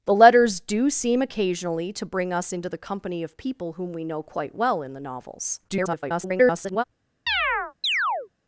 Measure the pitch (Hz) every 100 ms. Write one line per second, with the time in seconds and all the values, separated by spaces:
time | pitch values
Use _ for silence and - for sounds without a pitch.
0 | - 202 226 240 240 190 - 208 277 -
1 | 240 247 262 220 190 175 175 165 175 214
2 | 180 190 180 175 180 180 170 165 - 196
3 | 185 175 160 - 262 262 170 165 180 165
4 | 160 156 156 - 147 170 240 190 131 135
5 | 139 127 - - - - _ 190 185 160
6 | 143 170 185 185 247 170 196 190 247 _
7 | _ _ 932 762 605 453 339 294 - -
8 | 1077 762 453 _